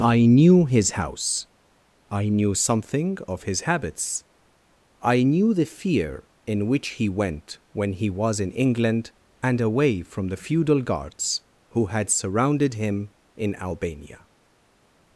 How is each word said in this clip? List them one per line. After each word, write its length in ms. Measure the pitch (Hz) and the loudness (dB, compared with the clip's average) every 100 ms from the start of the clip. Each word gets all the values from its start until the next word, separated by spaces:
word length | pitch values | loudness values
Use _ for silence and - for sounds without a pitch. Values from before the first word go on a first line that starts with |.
"I 240 | 120 117 | 4 6
knew 400 | 117 123 170 180 | 8 8 8 8
his 260 | 151 127 98 | 6 2 2
house. 540 | - 73 - - - - _ _ _ _ _ _ | -2 -6 -6 -6 -6 -8 _ _ _ _ _ _
I 180 | 101 104 | -4 0
knew 260 | 104 104 | 2 2
something 640 | 95 - 113 - 139 175 190 - | 0 0 0 0 -4 -2 -6 -8
of 160 | 92 | -8
his 180 | - 95 | -6 -4
habits. 640 | - 170 82 - - - _ _ _ _ _ _ _ _ | -2 -4 -4 -8 -8 -8 _ _ _ _ _ _ _ _
I 220 | 120 127 | 0 2
knew 320 | 131 160 214 | 4 2 2
the 120 | 190 | 0
fear 600 | 151 - 190 131 76 64 - _ - | -2 -4 -2 -2 -2 -8 -18 _ -6
in 180 | 104 | -4
which 220 | 104 139 - - | 0 -2 -4 -4
he 100 | 107 | -2
went 520 | 95 98 76 - - _ | 0 -4 -6 -12 -20 _
when 220 | - 101 | -4 -4
he 160 | 95 107 | -2 -4
was 300 | 92 113 104 | -2 -2 -2
in 120 | 95 | -4
England 580 | 113 131 117 113 113 113 _ _ _ | 0 0 2 0 0 -4 _ _ _
and 180 | 127 120 | -2 0
away 400 | 113 117 147 98 | 0 2 0 0
from 280 | 85 - 95 | -6 -6 -6
the 80 | 92 | -6
feudal 440 | - 160 156 143 | -2 0 2 0
guards 600 | 120 82 71 - - - _ _ _ | 0 -4 -6 -8 -6 -6 _ _ _
who 160 | 117 | -2
had 240 | 107 110 101 | -2 -2 0
surrounded 640 | - 98 104 135 147 143 | -2 0 0 0 0 0
him 380 | 107 107 101 101 _ _ - | -2 -4 -4 -6 _ _ -6
in 160 | 107 92 | -6 -4
Albania. 640 | 92 85 87 76 - - - _ _ _ _ _ _ _ _ | -8 -6 -6 -8 -16 -20 -20 _ _ _ _ _ _ _ _